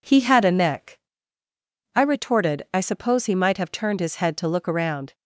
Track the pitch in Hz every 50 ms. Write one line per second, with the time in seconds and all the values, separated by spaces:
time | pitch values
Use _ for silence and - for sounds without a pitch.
0 | _ - 269 277 240 240 269 240 208 185 180 185 180 160 135 - _ - - _
1 | _ _ _ _ _ _ _ _ _ _ _ _ _ _ _ _ _ _ _ 240
2 | 277 294 285 - - - 247 220 180 160 143 143 - _ - 185 190 - 196 _
3 | - 240 247 247 - - 190 185 185 190 190 196 180 160 - - 214 214 208 180
4 | 175 160 - - 190 170 156 - 175 160 165 180 - - 165 170 165 165 151 143
5 | 135 135 _ _ _